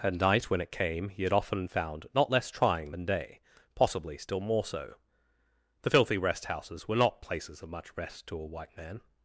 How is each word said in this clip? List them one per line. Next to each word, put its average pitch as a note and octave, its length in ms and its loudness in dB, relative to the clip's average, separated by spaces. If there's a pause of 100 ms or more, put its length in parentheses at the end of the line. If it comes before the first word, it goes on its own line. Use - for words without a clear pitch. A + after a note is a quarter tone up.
And F2+ 160 0
night G2 300 4
when F2+ 120 2
it E2+ 100 -6
came F2 380 -2
he F#2+ 140 -6
had F#2 100 4
often G2+ 340 2
found D#2+ 480 -4
not C#3 160 4
less B2+ 180 2
trying E2 440 2
than F2+ 140 -6
day, F#2 360 -2 (340)
possibly D#2 420 2
still F#2+ 240 -4
more G#2+ 240 0
so. C2 300 -8 (880)
The - 80 0
filthy A2+ 300 4
rest F2+ 280 0
houses - 420 -8
were A2 100 0
not A#2+ 240 4
places - 400 -8
of E2+ 80 -12
much E2 260 -12
rest - 320 -10
to F2+ 80 -6
a D#2 100 -6
white D#2+ 300 -12
man. E2 240 -12 (240)